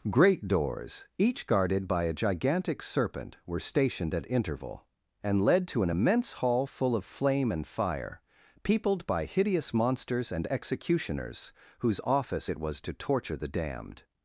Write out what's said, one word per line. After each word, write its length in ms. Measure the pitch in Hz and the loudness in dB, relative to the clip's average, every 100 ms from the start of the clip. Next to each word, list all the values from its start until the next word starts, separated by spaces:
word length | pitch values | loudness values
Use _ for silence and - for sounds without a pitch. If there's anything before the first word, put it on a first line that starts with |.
| 110 | 4
Great 380 | 104 190 95 98 | 6 6 6 2
doors, 580 | 90 71 55 60 - - - | 2 2 -2 -8 -12 -14 2
each 260 | 220 254 | 2 2
guarded 420 | - 107 92 95 92 | 2 2 4 2 2
by 180 | 90 | 0
a 80 | 85 | 0
gigantic 680 | 78 107 87 131 175 180 147 | 0 0 0 0 0 -2 -6
serpent, 560 | - - 113 76 52 - | -2 -2 -2 -4 -10 -12
were 140 | - 85 | -6 -4
stationed 560 | - - 135 - 85 | 0 2 2 0 -2
at 100 | 85 78 | -2 0
interval, 560 | 123 95 69 62 52 _ _ _ _ | -2 0 -4 -8 -12 _ _ _ _
and 240 | 104 101 | 0 2
led 220 | 104 180 180 | 4 4 2
to 160 | 120 | 0
an 80 | 90 | 2
immense 420 | 85 131 240 240 | 4 4 2 0
hall 320 | - 127 120 | -2 0 0
full 300 | 135 - 127 | -2 -2 0
of 100 | 113 | 0
flame 460 | - - 139 139 127 | -4 -2 0 2 0
and 160 | 82 76 | -2 -4
fire, 560 | - 95 73 53 50 _ _ _ _ | -2 -2 -2 -6 -12 _ _ _ _
peopled 420 | - 214 202 196 - | -2 0 0 -2 0
by 160 | 87 | -2
hideous 500 | 78 - 202 180 - | 0 0 2 0 0
monsters 560 | 117 117 127 - 123 123 | 0 2 0 -2 -4 -2
and 160 | 82 80 | -4 -2
executioners 1000 | 131 - 131 - 170 - 71 60 58 - _ - _ | -4 -4 -6 0 0 0 -4 -6 -10 -14 _ -20 _
whose 200 | 120 98 | -2 0
office 440 | - 139 127 82 - | 0 0 0 -4 -2
it 120 | 76 | -4
was 240 | 78 73 | -4 -4
to 100 | - | -8
torture 460 | 78 - 135 - 80 | -8 -2 -2 -2 -6
the 100 | 73 | -4
damned. 560 | 87 78 60 50 - _ _ | -2 -4 -6 -10 -16 _ _